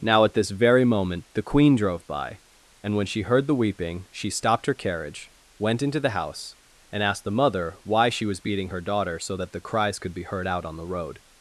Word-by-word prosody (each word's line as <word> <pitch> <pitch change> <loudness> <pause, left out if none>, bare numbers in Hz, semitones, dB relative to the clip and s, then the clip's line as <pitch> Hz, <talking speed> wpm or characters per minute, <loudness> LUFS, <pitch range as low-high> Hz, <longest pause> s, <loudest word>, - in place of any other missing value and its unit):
Now 110 0 +7
at 110 - +4
this 110 -4 +1
very 120 +6 +6
moment 95 -8 +1
the 110 - -1
Queen 145 -1 +6
drove 90 -7 -1
by, - - -7 0.4
and 105 0 -2
when 100 -1 +1
she 110 +3 -3
heard 125 +6 +3
the 150 - +3
weeping 95 -7 -2
she - - -6
stopped - - +1
her - - +2
carriage, - - -6 0.3
went 110 +5 0
into 145 +2 0
the 140 -2 +1
house - - -6 0.3
and 105 0 -2
asked 100 0 0
the - - -3
mother 100 -8 +1
why 110 +3 +4
she 115 -1 -1
was 100 -4 -3
beating 100 -3 -3
her 90 0 -7
daughter 95 -2 -2
so 95 - -5
that 90 -1 -7
the - - -8
cries 105 -3 -1
could 95 - -8
be 90 0 -9
heard 95 0 -6
out 90 -2 -3
on 80 0 -11
the 85 - -11
road? 85 -2 -7
100 Hz, 230 wpm, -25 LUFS, 90-115 Hz, 0.4 s, Now